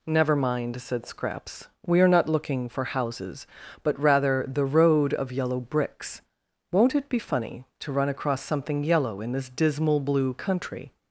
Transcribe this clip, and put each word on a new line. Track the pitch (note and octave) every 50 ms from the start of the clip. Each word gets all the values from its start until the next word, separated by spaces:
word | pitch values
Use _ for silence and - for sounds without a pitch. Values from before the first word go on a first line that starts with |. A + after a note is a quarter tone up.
| _
"Never | D#3+ D#3 D#3 D#3+ D3 D3+
mind," | C#3+ C3+ B2+ B2 B2 A#2+ A#2+ A#2+ B2+
said | - - B2+ A#2+ -
Scraps; | - - - - A2 - - _ - - - - - _ _ -
"we | - E3+ F3
are | F#3
not | F#3 F3+ F3 E3+
looking | D#3+ D#3 D3+ - - C#3 B2+ B2 A#2+
for | - C#3 B2+
houses, | - - C3+ B2 A#2 A#2 - F#2+ F#2+ - C3+ - _ - - - - - - _
but | D3 C#3+ C3+
rather | C#3+ D3+ C#3+ C#3 C#3 C#3 C3+ C3 -
the | C3 C3 C#3+ C#3
road | C3+ C#3 D#3+ E3 E3 D#3 D3+ C#3+ C#3 C#3+
of | - C3+ B2
yellow | B2+ C3 C3 B2 B2+ B2+
bricks. | B2 - - D3+ C3+ - _ _ - - - - _ _ _ _ _ _ _ _ _ _
Won't | - F#3 A#3 B3+ -
it | C#4+ C#4 _
be | - A#3
funny | - - D#3 B2 A2+ - - B2+ C3 _ _ _
to | - D3+
run | C3+ C#3 C#3 C#3+
across | C3+ - - D3+ C3+ B2+
something | - - D#3+ C#3+ C3+ - D3 C#3+ D3
yellow | D#3 E3+ D#3+ C3+ A#2 G2+ G2
in | A2 A#2+
this | B2 C3+ C3 -
dismal | - - D#3+ D#3 C#3 C#3+ D#3+ D#3 D3+ D3
blue | C#3 C#3+ C#3 C#3 C3+ C3 B2
country?" | - - - F#3 F3+ - - G2+ - - - _ _ _ _